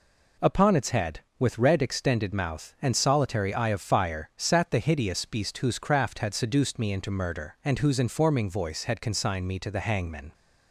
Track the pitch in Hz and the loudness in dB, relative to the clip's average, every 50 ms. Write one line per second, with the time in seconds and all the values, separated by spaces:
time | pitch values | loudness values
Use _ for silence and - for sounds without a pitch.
0 | _ _ _ _ _ _ _ _ - 151 _ - 196 214 196 147 - - - 113 | _ _ _ _ _ _ _ _ 0 2 _ 6 4 6 6 4 2 0 0 0
1 | 87 80 78 - _ _ _ _ 127 110 - - 117 139 170 151 131 - - - | 0 -2 -6 -10 _ _ _ _ 0 0 2 4 4 4 4 4 2 -2 -4 -2
2 | - 143 123 110 107 95 104 101 90 82 80 78 - - _ _ - 135 113 - | 0 2 2 2 0 -2 -2 -2 -4 -4 -6 -10 -12 -18 _ _ -2 0 0 2
3 | - 143 135 151 135 - - 110 98 98 101 - 117 110 104 95 - - 135 110 | 2 2 4 2 2 0 0 -2 -2 0 0 0 0 0 0 -2 0 2 2 2
4 | 95 85 80 78 80 _ _ - - - 175 170 175 _ - 120 - - 165 143 | 2 0 -4 -8 -10 _ _ -6 0 2 2 2 2 _ 0 0 2 2 0 2
5 | 117 95 87 - - _ - 117 98 - - - - 123 104 - - - 147 139 | 0 -2 -2 -4 -6 _ -4 -4 -4 -4 -6 -2 -2 -2 -2 -2 0 0 2 2
6 | 123 - - - - 104 - - - 110 107 143 135 - - - 110 104 98 95 | 2 -2 -2 -4 -4 -4 -2 -4 -4 0 2 2 0 0 -2 -4 -2 -2 -2 -2
7 | - - 101 95 92 87 80 76 76 76 - _ _ 147 131 - 143 147 135 117 | -4 -4 -4 -2 -2 -4 -4 -6 -10 -12 -14 _ _ -2 0 2 2 2 2 2
8 | 127 110 - - 156 160 151 123 107 98 90 104 87 78 78 - - - 117 - | 0 0 2 2 2 2 2 2 0 -2 -2 -4 -4 -4 -6 -6 -4 -4 -4 -4
9 | - 120 101 - - 113 95 95 92 92 95 92 - 110 98 101 - 117 107 98 | -4 -4 -4 -2 -2 -2 -2 -2 -2 -4 -4 -4 -6 -4 -6 -4 -2 -2 -2 -2
10 | 87 82 80 73 69 78 - _ _ _ _ _ _ _ | -2 -4 -8 -10 -12 -16 -18 _ _ _ _ _ _ _